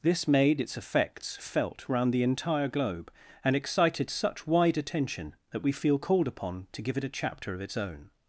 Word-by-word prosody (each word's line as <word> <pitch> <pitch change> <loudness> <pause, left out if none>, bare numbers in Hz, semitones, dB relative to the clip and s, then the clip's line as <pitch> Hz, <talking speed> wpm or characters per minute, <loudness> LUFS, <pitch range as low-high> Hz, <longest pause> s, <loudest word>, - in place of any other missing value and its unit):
This 170 0 +2
made 145 +1 +6
its 125 - -3
effects - - -1
felt - - -3
round 125 -1 +2
the 125 0 +2
entire 140 +3 +1
globe, 120 - -3 0.3
and 135 0 +4
excited 165 +4 +2
such 210 - -2
wide 170 0 +5
attention 140 - -3 0.2
that - - -5
we 140 - +3
feel 145 0 +2
called 185 +3 +2
upon 90 0 -7
to - - -8
give 130 +4 -3
it 135 - -1
a 135 - -3
chapter 105 -6 -5
of 90 - -8
its 100 +3 -7
own. 90 -10 -6
135 Hz, 195 wpm, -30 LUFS, 115-155 Hz, 0.3 s, made